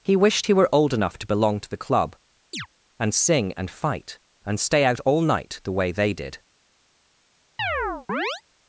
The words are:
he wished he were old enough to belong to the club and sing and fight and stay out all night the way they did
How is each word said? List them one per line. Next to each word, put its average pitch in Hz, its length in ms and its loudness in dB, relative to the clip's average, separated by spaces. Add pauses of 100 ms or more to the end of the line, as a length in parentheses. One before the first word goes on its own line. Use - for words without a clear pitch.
he 196 140 2
wished 202 320 2
he 208 80 2
were 185 200 4
old 147 200 4
enough 104 260 -2
to - 80 -10
belong 104 320 2
to - 100 -14
the 101 80 -8
club 101 380 0 (840)
and 143 160 -2
sing 123 440 0
and 90 120 -6
fight - 480 -8 (280)
and 104 140 -4
stay 147 240 2
out 123 200 2
all 147 180 2
night 135 420 -2
the 98 80 -4
way 92 200 0
they 104 220 0
did 69 240 -10 (2250)